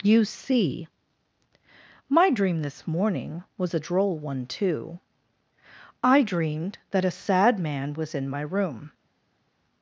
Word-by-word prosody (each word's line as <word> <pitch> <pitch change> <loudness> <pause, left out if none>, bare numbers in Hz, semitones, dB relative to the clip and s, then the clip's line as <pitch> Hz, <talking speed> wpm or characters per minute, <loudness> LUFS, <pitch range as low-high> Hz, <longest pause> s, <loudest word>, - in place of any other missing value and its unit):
You 220 +2 +6
see 205 - -1 1.2
My 335 +7 +6
dream 190 - +1
this 145 +3 -9
morning 175 -1 -2 0.2
was 180 -2 -2
a - - +2
droll 180 +3 0
one 140 -4 -6
too: 170 +2 -3 1.0
I 265 +3 +7
dreamed 170 -2 -3
that 190 -1 +1
a 185 - +2
sad 195 +5 +3
man 145 -4 -3
was 155 0 -6
in 135 -1 -3
my 140 +1 -5
room. 150 - -3
175 Hz, 130 wpm, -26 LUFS, 150-200 Hz, 1.2 s, I